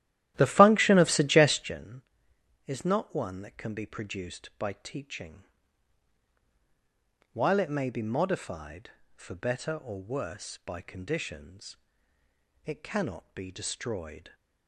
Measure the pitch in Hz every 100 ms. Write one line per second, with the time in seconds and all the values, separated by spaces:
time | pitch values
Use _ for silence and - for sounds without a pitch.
0 | _ _ _ - 139 - 208 214 - 190
1 | 160 - 143 156 147 - - 80 82 127
2 | _ _ _ _ _ _ - 127 175 208
3 | - 156 104 92 104 - 113 107 104 -
4 | 101 98 87 - - _ 104 98 - 147
5 | 139 - 87 80 - _ _ _ _ _
6 | _ _ _ _ _ _ _ _ _ _
7 | _ _ _ 117 147 196 160 147 131 120
8 | 107 127 185 180 - 85 76 82 - -
9 | _ - - 92 120 123 - 156 135 98
10 | 95 139 92 90 - - - 87 - 92
11 | 90 160 - 73 76 95 - - _ _
12 | _ _ _ _ _ _ - 147 - 214
13 | 147 82 _ - 92 101 - - 123 101
14 | 80 78 - - _ _